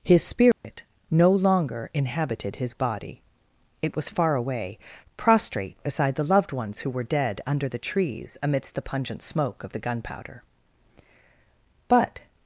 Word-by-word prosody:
His 175 -2 +10
spirit 245 -1 +4 0.3
no 170 +3 +6
longer 185 -12 0
inhabited 135 -7 -4
his 125 -2 -4
body. 115 -4 -6 0.6
It 155 - -4
was 155 - -1
far 170 -7 0
away, 120 -6 -5 0.4
prostrate 225 - +3
beside 140 -2 +1
the 150 - -2
loved 195 +6 +2
ones 110 -6 -5
who 140 - -4
were 125 -1 -5
dead 140 +1 -2
under 140 0 -2
the 120 - -8
trees 165 - -3
amidst 145 -2 0
the - - -4
pungent 135 -2 -7
smoke - - -2
of - - -12
the - - -6
gunpowder. 120 -2 -9 1.4
But - - +2
140 Hz, 145 wpm, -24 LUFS, 120-170 Hz, 1.4 s, His